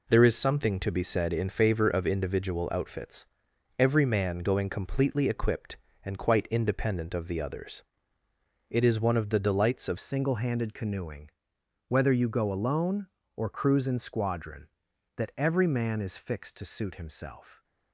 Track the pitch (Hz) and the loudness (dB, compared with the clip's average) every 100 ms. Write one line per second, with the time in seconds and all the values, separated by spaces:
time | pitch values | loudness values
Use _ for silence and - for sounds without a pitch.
0 | _ 117 120 - 135 143 113 92 104 90 | _ 8 8 6 0 0 0 0 -2 -2
1 | 90 92 85 82 92 - 110 113 107 92 | -2 0 0 0 -2 4 4 6 2 2
2 | 92 98 92 95 95 85 87 90 82 - | 0 0 0 0 0 -4 -2 -4 -4 -10
3 | - - - _ _ _ _ - 131 147 | -12 -16 -20 _ _ _ _ 0 2 4
4 | 135 107 92 87 90 98 98 - 92 - | 2 0 0 -2 0 0 0 -4 -4 0
5 | 135 143 135 110 - 85 - - _ _ | 0 2 -2 0 0 0 -6 -20 _ _
6 | 98 98 - 113 - 117 107 - 113 92 | -10 -4 2 2 2 0 0 0 -2 -2
7 | 82 87 82 82 71 - - - _ _ | -4 -6 -4 -4 -4 -8 -12 -18 _ _
8 | _ _ _ _ _ _ _ 117 120 113 | _ _ _ _ _ _ _ 2 4 4
9 | 113 117 104 107 104 98 113 127 - 87 | 2 2 2 0 2 2 2 0 -4 -4
10 | - 139 135 110 123 120 113 - 107 101 | -4 -2 0 -2 -2 -2 -4 -4 -4 -4
11 | 85 73 76 _ _ _ _ _ _ 127 | -6 -10 -16 _ _ _ _ _ _ 2
12 | 135 127 120 117 107 95 117 151 175 202 | 4 2 2 0 0 0 0 0 0 -4
13 | 196 _ _ - 110 - 143 139 131 123 | -8 _ _ -6 -6 0 2 2 2 -4
14 | - 113 98 90 80 73 71 _ _ _ | -4 -2 -2 -4 -8 -16 -20 _ _ _
15 | _ - 113 - 151 175 180 127 113 110 | _ -8 -8 -2 0 2 2 2 0 -2
16 | 95 - - 117 - - 98 - 101 - | -4 -6 -6 -6 -6 -12 -10 -6 -6 -6
17 | 80 - 73 - - - _ _ _ | -12 -10 -12 -14 -20 -20 _ _ _